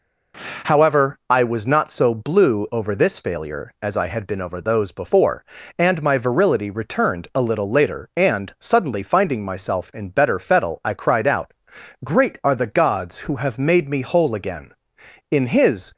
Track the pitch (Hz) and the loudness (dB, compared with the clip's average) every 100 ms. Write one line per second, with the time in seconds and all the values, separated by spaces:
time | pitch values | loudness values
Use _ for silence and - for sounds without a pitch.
0 | _ _ _ - - - - 151 156 143 | _ _ _ -16 -14 -10 2 4 6 4
1 | 139 - _ 127 120 117 107 151 - - | 2 -2 _ 2 2 0 2 0 0 0
2 | 127 113 143 185 165 104 104 117 104 101 | 0 0 0 4 4 2 -2 -4 -4 0
3 | 180 - 104 82 76 73 - _ 104 101 | 0 0 -6 -6 -6 -8 -10 _ -4 -2
4 | 87 110 101 98 90 90 110 113 101 - | -4 -6 -6 -6 -6 -6 -2 -2 -2 -8
5 | 87 196 127 58 _ - - - 175 170 | 0 2 2 -2 _ -20 -14 0 0 2
6 | 147 139 120 127 196 117 104 101 107 - | 0 0 2 2 2 2 -2 -6 -6 -2
7 | 214 87 - 135 120 104 101 131 131 73 | -2 -2 -4 -2 0 -2 0 2 0 -2
8 | - - 185 104 98 _ - 233 170 104 | -8 0 0 0 -6 _ 0 2 2 -6
9 | - 180 196 117 98 95 - 95 - 117 | 0 0 2 -2 -4 -6 -4 -4 -4 -12
10 | 98 110 143 95 - 180 87 78 110 104 | -4 0 2 0 0 0 0 -6 -6 -2
11 | - 120 120 107 - _ _ - - _ | 0 2 0 -2 -6 _ _ -20 -20 _
12 | 123 190 269 - 139 123 117 - 156 101 | -2 0 0 0 -2 0 0 2 2 0
13 | 90 - - 135 135 123 143 175 139 143 | -6 -10 -8 -4 -4 -2 2 2 0 -6
14 | 123 175 156 110 95 82 65 _ _ _ | 0 0 2 -2 -6 -10 -14 _ _ _
15 | - - _ 147 123 226 247 101 - | -20 -20 _ -2 2 2 2 2 -8